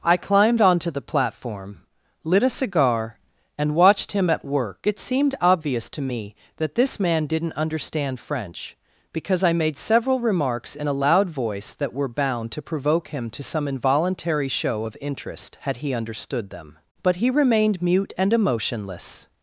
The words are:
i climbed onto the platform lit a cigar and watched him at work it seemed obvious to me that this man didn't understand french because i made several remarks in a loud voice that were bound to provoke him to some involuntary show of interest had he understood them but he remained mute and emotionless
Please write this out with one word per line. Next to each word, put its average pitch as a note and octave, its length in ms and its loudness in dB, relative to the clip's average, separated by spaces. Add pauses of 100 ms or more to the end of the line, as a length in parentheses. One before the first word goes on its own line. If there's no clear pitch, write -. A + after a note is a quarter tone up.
i E3+ 140 4
climbed G#3+ 440 4
onto F3+ 280 4
the C#3 120 -4
platform G#2+ 800 -4 (400)
lit F3+ 180 2
a B3+ 80 2
cigar B2+ 680 0 (360)
and D3+ 200 0
watched F#3 380 4
him F#3 180 2
at - 120 0
work C3+ 440 -2
it G#3 100 -2
seemed C4+ 420 0
obvious D#3 520 2
to - 100 -6
me A#2+ 340 -4 (220)
that D#3 160 -4
this B3+ 260 0
man E3 280 2
didn't D#3+ 260 -2
understand D3 640 -4
french G#2 560 -8 (380)
because F3 300 0
i E3+ 100 4
made D#3+ 240 0
several A#3+ 420 2
remarks D#3+ 560 -2
in D3 120 -4
a C#3 120 -2
loud E3+ 300 4
voice A2+ 460 -4
that C3 180 -4
were C3+ 140 -2
bound A#2+ 460 -2
to D3+ 100 -8
provoke D#3 460 -2
him A#2+ 200 -4
to C3 140 -10
some D3 240 -4
involuntary D3 800 0
show A#2 380 -2
of A2+ 180 -6
interest - 640 -8
had C3 140 -2
he C3+ 160 -4
understood A2+ 580 -4
them D#2+ 280 -14 (240)
but F3+ 140 2
he A3+ 120 2
remained A3 540 4
mute F3+ 340 2
and G3 160 2
emotionless A#2 920 -2 (160)